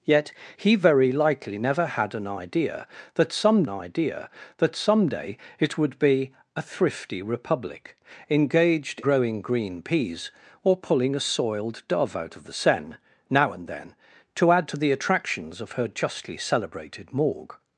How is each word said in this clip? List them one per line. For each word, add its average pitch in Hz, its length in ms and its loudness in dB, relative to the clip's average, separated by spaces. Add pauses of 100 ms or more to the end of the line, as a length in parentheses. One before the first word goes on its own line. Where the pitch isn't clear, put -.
Yet 147 280 2 (260)
he 214 180 4
very 147 360 6
likely 139 460 0
never 139 280 0
had 113 300 -4
an 104 120 -6
idea 101 600 -4 (280)
that - 160 2
some 214 380 4
idea 98 600 -4 (280)
that 156 160 2
some 208 340 4
day 95 280 -6 (240)
it 156 160 0
would 147 220 -2
be 135 340 2 (240)
a 147 60 -6
thrifty - 580 -4
republic, 110 800 -6 (320)
engaged 156 720 2
growing 120 420 0
green 98 400 -4
peas, 107 500 -4 (320)
or 185 120 4
pulling 139 400 0
a 139 40 -4
soiled 113 680 -4
dove 151 280 -2
out 82 200 -8
of 78 80 -18
the 82 100 -16
Seine, 98 420 2 (340)
now 135 220 4
and 87 140 -12
then, 78 280 -12 (400)
to 170 180 4
add 175 160 2
to - 80 -8
the 143 160 0
attractions 123 680 -4
of 104 120 -12
her 117 160 -4
justly - 480 -6
celebrated 82 760 -6
morgue. 135 440 -4 (220)